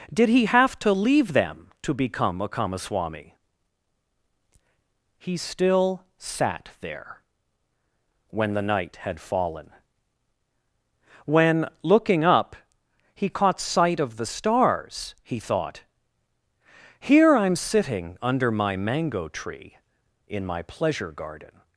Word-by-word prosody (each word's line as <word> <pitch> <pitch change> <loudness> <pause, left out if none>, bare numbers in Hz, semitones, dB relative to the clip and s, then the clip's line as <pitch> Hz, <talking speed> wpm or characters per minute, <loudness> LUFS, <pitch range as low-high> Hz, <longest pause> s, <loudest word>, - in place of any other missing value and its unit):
Did 235 +1 +4
he 245 0 +5
have 250 +4 +5
to 210 -3 +3
leave 250 +7 +2
them 80 -1 0 0.2
to 155 - -2
become 110 -9 -2
a 105 - -4
Kamaswami? 90 -8 -6 1.8
He 180 -1 -7
still 185 +1 0
sat - - -4
there, - - -12 1.1
when 110 0 -2
the 105 - -2
night 100 -4 -3
had - - -8
fallen. 85 -5 -5 1.5
When, 160 +1 +3
looking 205 -1 +4
up, 180 +1 +4 0.6
he 200 - -3
caught 190 +1 +1
sight 175 -2 +1
of 125 -8 -3
the 115 - -5
stars, 230 - 0
he - - -8
thought: - - -5 1.2
"Here 310 +1 +7
I'm 190 -6 +2
sitting 100 - -2
under 125 0 0
my 100 -3 -2
mango 120 - -3
tree, - - -12 0.5
in 100 -2 -7
my 85 -2 -6
pleasure 150 - -4
garden." - - -15
155 Hz, 115 wpm, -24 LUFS, -, 1.8 s, Here